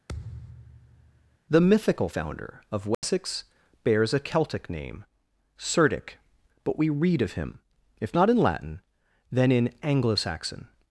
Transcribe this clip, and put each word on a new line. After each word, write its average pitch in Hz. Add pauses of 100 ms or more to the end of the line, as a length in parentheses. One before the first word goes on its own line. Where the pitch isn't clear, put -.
(1500)
The 160
mythical 185
founder - (100)
of 101
Wessex - (400)
bears 113
a 139
Celtic -
name, 76 (520)
Cerdic: - (500)
but 139
we 156
read 151
of 92
him 69 (400)
if -
not 180
in 247
Latin 82 (500)
then 127
in 120 (100)
Anglo 131
Saxon. - (220)